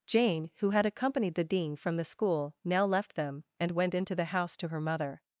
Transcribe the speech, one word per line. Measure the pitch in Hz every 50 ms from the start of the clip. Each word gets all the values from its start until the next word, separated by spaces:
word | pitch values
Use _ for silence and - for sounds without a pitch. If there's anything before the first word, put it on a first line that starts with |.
| _
Jane, | - - 226 247 220 165 160 156 160 _ -
who | 208 196
had | 202 214 208
accompanied | 214 - - 247 269 269 262 220 180 165
the | - 170
dean | 160 190 185 165 151 147
from | - - 175 170
the | 165 165
school, | - - - 214 196 170 151 143 147 - _ _
now | 175 180 185 202
left | 196 190 190 208 _ -
them, | - 151 143 139 143 - _ _ _
and | 175 175
went | 170 170 185 180 175
into | 180 185 - 190
the | 175 170
house | 160 196 185 175 170 -
to | - - 160
her | 160 151
mother. | 156 160 160 156 156 139 135 - _ _ _ _